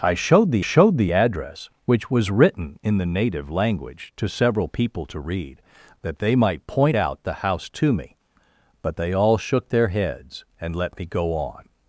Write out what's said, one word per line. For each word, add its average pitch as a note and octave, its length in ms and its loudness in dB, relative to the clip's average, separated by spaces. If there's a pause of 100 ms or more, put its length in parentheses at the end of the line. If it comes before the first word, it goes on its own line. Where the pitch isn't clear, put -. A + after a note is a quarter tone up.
I F2+ 120 2
showed F#3 360 4
the G2+ 140 0
showed F3 360 4
the F#2+ 140 2
address, F2+ 580 -2 (160)
which A#2+ 240 0
was A2+ 220 0
written G2 500 2
in G#2+ 180 2
the F2+ 60 0
native F2 460 -2
language, E2 640 -4
to G#2 140 -4
several G#2+ 400 0
people A#2 380 -4
to E2 120 -10
read, D2+ 420 -8 (420)
that D#2+ 160 -8
they A2+ 180 2
might G2 300 2
point C#3+ 280 0
out E2+ 300 -2
the F2 120 -6
house - 360 -4
to D3+ 220 0
me; - 240 -6 (680)
but F2+ 140 -4
they F2 160 -4
all G#2 260 4
shook - 300 -2
their A#2 200 2
heads, E2+ 560 -6 (160)
and E2+ 160 -6
let F2 220 -6
me F2 80 -8
go E2+ 280 -2
on. C#2+ 300 -8 (240)